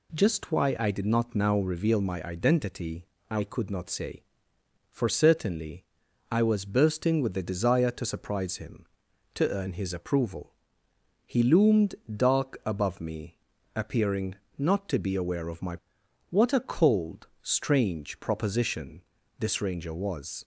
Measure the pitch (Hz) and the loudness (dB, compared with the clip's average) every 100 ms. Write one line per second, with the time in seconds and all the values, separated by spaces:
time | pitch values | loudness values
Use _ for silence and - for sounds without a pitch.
0 | _ 156 214 - - 156 143 131 110 101 | _ 2 2 2 -2 0 0 0 -2 0
1 | 101 117 117 101 104 104 95 87 107 110 | 2 2 0 0 2 2 0 0 2 2
2 | 95 87 - 85 127 160 101 - 82 82 | 0 -4 -6 0 2 2 0 -6 -6 -6
3 | - _ _ 107 101 - 98 95 87 - | -12 _ _ -4 -2 -4 -4 -6 -6 -8
4 | 76 - _ _ _ _ _ _ _ - | -8 -10 _ _ _ _ _ _ _ -2
5 | 117 - 156 160 104 82 78 85 _ _ | -2 6 6 6 0 -4 -8 -12 _ _
6 | _ _ _ 117 113 104 98 113 156 - | _ _ _ 2 2 2 0 2 2 2
7 | 165 165 120 95 87 90 120 127 123 - | 0 2 0 -2 -4 0 2 4 2 -2
8 | 120 101 - 101 95 - 78 - - _ | -6 -6 -4 -4 -2 -6 -12 -14 -20 _
9 | _ _ _ - 160 98 95 87 92 87 | _ _ _ -2 0 0 -4 -4 -6 -6
10 | - 143 113 80 - _ _ _ _ _ | 0 0 0 -6 -12 _ _ _ _ _
11 | _ _ _ 123 120 170 214 214 202 - | _ _ _ 2 6 6 6 4 2 -2
12 | - 104 127 135 131 - 110 104 101 90 | -10 0 2 2 -2 -6 -6 0 -2 -2
13 | 82 80 80 _ _ _ _ 110 107 123 | -8 -8 -12 _ _ _ _ -8 -2 0
14 | 101 98 95 - _ - 147 196 - 120 | 0 0 -4 -8 _ -4 0 0 0 -2
15 | 92 95 90 87 82 82 92 87 _ _ | 0 -2 -2 -4 -4 -6 -6 -6 _ _
16 | _ _ _ 180 240 262 - - 156 101 | _ _ _ 2 2 2 -2 4 4 4
17 | 82 - - _ - - - 143 107 82 | -2 -12 -20 _ -6 -4 2 2 2 -2
18 | 73 - - 104 107 107 120 - 67 76 | -8 -10 -4 -2 0 0 -2 -4 -10 -14
19 | _ _ _ _ 107 - 101 90 82 82 | _ _ _ _ -4 -2 -4 -4 -6 -4
20 | 98 78 69 - | -4 -4 -8 -12